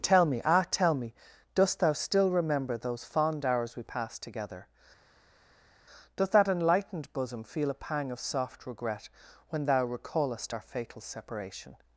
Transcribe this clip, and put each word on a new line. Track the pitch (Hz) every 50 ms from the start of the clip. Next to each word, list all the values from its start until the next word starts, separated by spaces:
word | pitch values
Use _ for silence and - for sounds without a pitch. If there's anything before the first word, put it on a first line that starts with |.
Tell | - - 190 185 175
me, | 156 135 117 -
ah! | 151 165 185 175 -
tell | - - 190 170 156
me, | 135 120 113 - _ - - - - _ _ _
dost | 185 190 185 - -
thou | 185 160 147
still | - - - - 196 196 190
remember | 180 180 165 156 151 139 135 123 120
those | 113 - 123 120 117 -
fond | - - 156 151 160 160 151 139
hours | 131 127 123 120 117 -
we | 127 113
passed | - - 127 117 110 - - -
together? | 117 101 113 104 98 101 90 98 _ _ _ - - - _ _ _ _ _ _ _ _ _ _ _ _ _ _ _ _ _ _ - - - - _ _
Doth | - 190 190
that | - 214 196
enlightened | 190 185 175 170 165 170 202 196 - - 165 143 -
bosom | _ 139 131 117 123 113
feel | 113 - - 160 147 139
a | 135
pang | _ - - 160 147 143 135
of | 123 -
soft | - - - 139 127 120 - - -
regret, | 131 120 - 123 117 107 104 - - _ - - - - - _ _
when | - 151 147
thou | 143 135 131 127
recallest | 120 123 120 - - - 165 147 131 120 110 - -
our | - 110
fatal | - - - 127 117 - - 110
separation? | - - - 110 - - 117 107 98 98 - - - 71 - _ _ _ _